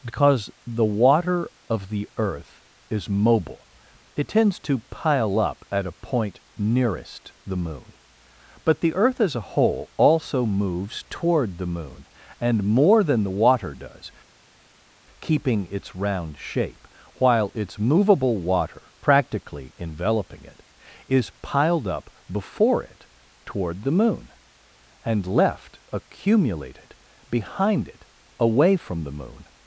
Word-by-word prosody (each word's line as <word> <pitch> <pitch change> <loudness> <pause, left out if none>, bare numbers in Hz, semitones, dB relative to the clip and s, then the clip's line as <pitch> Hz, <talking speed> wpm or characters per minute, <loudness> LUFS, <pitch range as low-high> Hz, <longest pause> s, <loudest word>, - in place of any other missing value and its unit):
Because 135 -2 +2 0.2
the 115 -1 +1
water 150 +12 +3 0.2
of 105 -4 -3
the 105 -1 -5
earth - - -5 0.3
is 105 -5 -4
mobile 105 -2 +1 0.5
it 145 - -2
tends 215 -3 +3
to 140 -4 -1
pile 115 -10 +1
up 110 - -1
at 100 -1 -1
a - - -7
point 110 -4 -4 0.2
nearest 115 -1 -1 0.2
the 95 - -4
moon. 80 -7 -7 0.7
But 160 - +3
the 165 -2 +2
earth 250 +6 +2
as 175 - +2
a 105 -8 -7
whole - - +1
also 150 -5 +4
moves 100 -2 -3
toward 145 - 0
the 90 - -4
moon, 85 -6 -8 0.3
and 120 -3 +1
more 145 - +5
than 125 -9 +2
the 100 - -3
water 115 - +3
does, - - -15 1.1
keeping 130 - 0
its 100 +2 -9
round 90 -5 -4
shape, - - -5 0.3
while 115 -6 +3
its 105 0 -6
movable 135 - +4
water 90 +1 -2
(practically 70 -3 +1
enveloping 90 +5 -3
it) - - -22 0.5
is 130 -2 +2
piled 150 -2 +1
up 90 - -5 0.2
before 100 -1 +1
it - - -21 0.4
toward 90 0 -5
the 135 - -1
moon 215 +5 +1 0.7
and 105 -5 -1
left 95 - 0
accumulated 140 - -1 0.3
behind 190 - 0
it - - -21 0.3
away 145 +12 +5
from 85 - -7
the 70 - -9
moon. 70 -4 -14
110 Hz, 130 wpm, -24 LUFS, 95-145 Hz, 1.1 s, more